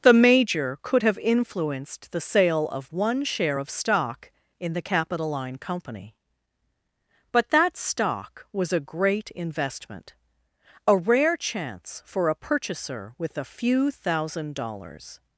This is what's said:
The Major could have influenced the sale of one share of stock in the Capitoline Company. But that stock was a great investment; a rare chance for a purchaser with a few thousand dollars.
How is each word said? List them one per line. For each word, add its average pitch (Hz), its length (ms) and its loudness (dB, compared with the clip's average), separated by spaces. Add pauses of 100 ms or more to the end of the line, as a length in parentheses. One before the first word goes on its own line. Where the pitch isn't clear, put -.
The 247 100 10
Major 233 680 4
could 247 220 2
have 208 160 2
influenced 165 920 -2
the 170 100 -2
sale 165 480 4
of 135 220 -8
one 226 320 0
share 156 360 0
of 139 120 -4
stock 151 640 -2 (260)
in 170 160 -6
the 170 80 -2
Capitoline 156 760 -2
Company. 110 580 -8 (1160)
But 233 160 2
that 330 260 4
stock - 760 -4
was 185 180 -2
a 175 80 2
great 196 520 -2
investment; 147 840 -8 (720)
a 208 100 6
rare 247 380 2
chance - 680 -8
for 175 240 0
a 156 60 0
purchaser 123 840 -6
with 165 180 -6
a 143 60 -4
few 262 480 0
thousand 156 640 -4
dollars. 98 640 -10 (180)